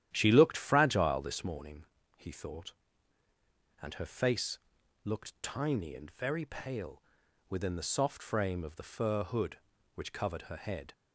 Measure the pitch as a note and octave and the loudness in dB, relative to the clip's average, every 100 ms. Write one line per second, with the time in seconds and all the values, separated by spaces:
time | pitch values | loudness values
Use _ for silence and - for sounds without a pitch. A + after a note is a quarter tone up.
0 | _ - G#2+ A#2+ D#3+ - - C#3+ D3 G#2 | _ 2 8 10 8 4 4 6 6 6
1 | D#2+ C2+ C#2 - F2+ D2 D2 D2+ D#2 _ | 4 2 -2 -6 -6 -6 -10 -14 -18 _
2 | _ _ - - D#2+ D#2 - _ _ _ | _ _ -14 -10 -10 -8 -12 _ _ _
3 | _ _ _ _ _ _ _ _ C#2+ - | _ _ _ _ _ _ _ _ -12 -8
4 | E2 - B2+ A#2 - - _ _ _ _ | -10 0 2 2 -4 -8 _ _ _ _
5 | G#2 G#2+ - _ - B2+ D3 B2+ E2 B1+ | -6 -6 -6 _ -8 -2 0 0 -2 -10
6 | D2 - B2+ D#3+ D3+ - C3 B2 D#2+ - | -14 -6 -4 -4 -6 -8 -6 -6 -6 -12
7 | _ _ _ _ _ F#2 F#2 F2 - - | _ _ _ _ _ -2 0 -2 -2 0
8 | C#3 - - A2 G2 F2+ D#2 - - - | 0 -2 -2 0 2 0 -4 -10 -16 -2
9 | A2+ G#2+ G2 A#2 F2+ - _ _ _ - | 0 0 0 -2 -2 -6 _ _ _ -12
10 | - - G#2 E2 - D#2+ - F2 C#2 _ | -10 -4 -4 -4 -10 -10 -6 -6 -8 _
11 | _ | _